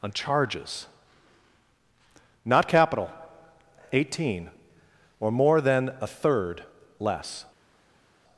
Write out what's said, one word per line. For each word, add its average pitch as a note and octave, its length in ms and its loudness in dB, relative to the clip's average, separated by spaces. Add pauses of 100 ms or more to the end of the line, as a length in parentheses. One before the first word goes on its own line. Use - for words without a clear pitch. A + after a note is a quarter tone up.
On G2+ 80 -8
charges - 760 -4 (1600)
not C3 240 4
capital, D3 440 4 (840)
eighteen, C3+ 560 -2 (720)
or A2 120 0
more D3 300 4
than C3 300 0 (100)
a G#2 60 -6
third G2+ 560 -2 (340)
less. - 480 -6 (920)